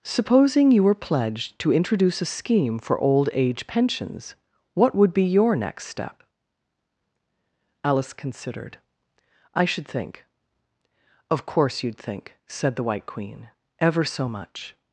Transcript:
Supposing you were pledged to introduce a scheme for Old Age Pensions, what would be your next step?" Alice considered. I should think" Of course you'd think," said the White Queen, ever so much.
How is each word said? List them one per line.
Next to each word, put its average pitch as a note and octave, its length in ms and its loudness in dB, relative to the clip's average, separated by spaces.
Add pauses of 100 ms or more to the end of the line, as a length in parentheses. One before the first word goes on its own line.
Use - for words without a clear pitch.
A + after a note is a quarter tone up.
Supposing C4+ 680 4
you G#3+ 120 6
were G3+ 120 6
pledged A#2 640 -4
to D#3 120 0
introduce F3+ 500 2
a F#3 40 -2
scheme C#3 540 -2
for - 200 -2
Old C#3 340 4
Age B2+ 340 0
Pensions, - 680 -4 (380)
what A#3+ 220 2
would G3 180 4
be F#3+ 100 2
your G3 320 2
next G#2+ 320 -6
step?" - 360 -10 (1600)
Alice C3+ 300 0
considered. A#2 640 -12 (760)
I F3+ 120 2
should D#3+ 220 -6
think" - 380 -8 (1040)
Of D#3 160 -2
course - 380 -2
you'd A#2 140 -6
think," - 380 -12 (120)
said C3 280 -4
the B2+ 80 -6
White A2 220 -4
Queen, A2 440 -14 (300)
ever D#3+ 240 2
so C#3 240 -4
much. - 500 -12 (180)